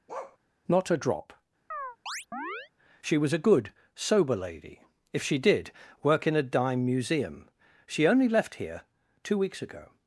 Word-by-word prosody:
"Not 185 Hz, +1 st, +3 dB
a 170 Hz, -, +4 dB
drop. -, -, -4 dB, 1.7 s
She 165 Hz, -, +1 dB
was 150 Hz, 0 st, +1 dB
a 170 Hz, -, +2 dB
good, 205 Hz, +6 st, +4 dB, 0.2 s
sober 180 Hz, -, +3 dB
lady, 90 Hz, -5 st, -11 dB, 0.3 s
if -, -, -2 dB
she -, -, 0 dB
did -, -, +3 dB, 0.3 s
work 155 Hz, +2 st, +3 dB
in 160 Hz, -1 st, +2 dB
a 150 Hz, -, +4 dB
dime 125 Hz, -1 st, 0 dB
museum. 125 Hz, -, -2 dB, 0.4 s
She 155 Hz, -, +3 dB
only 255 Hz, 0 st, +6 dB
left 225 Hz, -2 st, +1 dB
here -, -, -9 dB, 0.4 s
two 205 Hz, 0 st, 0 dB
weeks 195 Hz, -1 st, -3 dB
ago. -, -, -13 dB
155 Hz, 145 wpm, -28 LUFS, 125-190 Hz, 1.7 s, only